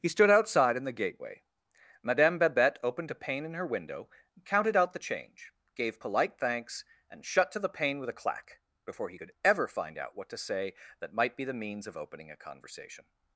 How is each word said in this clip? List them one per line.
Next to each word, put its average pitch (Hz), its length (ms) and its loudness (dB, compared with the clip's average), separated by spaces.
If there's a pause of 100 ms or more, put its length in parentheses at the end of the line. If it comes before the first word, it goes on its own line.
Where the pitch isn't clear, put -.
He 175 60 0
stood 202 240 6
outside 151 460 6
in 131 60 -4
the 127 160 -6
gateway: 98 440 -4 (580)
Madame 151 380 4
Babette 139 420 4
opened 151 300 -4
a - 40 -6
pane 143 300 -8
in 165 80 -10
her 170 140 -6
window, 82 420 -6 (360)
counted 208 300 0
out 180 180 4
the - 120 -10
change, - 480 -8 (220)
gave 113 260 -4
polite 123 400 0
thanks, 120 460 -4 (260)
and - 140 -18
shut - 260 2
to 214 80 -6
the 202 100 -2
pane 143 300 -2
with 123 100 -4
a 113 80 -8
clack, - 440 -6 (240)
before 101 240 -8
he 90 100 -14
could 87 160 -16 (100)
ever 180 240 4
find 80 300 -6
out 67 180 -8
what 98 140 -12
to 113 80 -10
say 98 380 -4 (260)
that 80 140 -10
might 120 200 0
be 135 100 -8
the 131 100 -6
means 104 320 -10
of 85 100 -12
opening 78 340 -12
a 73 60 -16
conversation. - 680 -16 (280)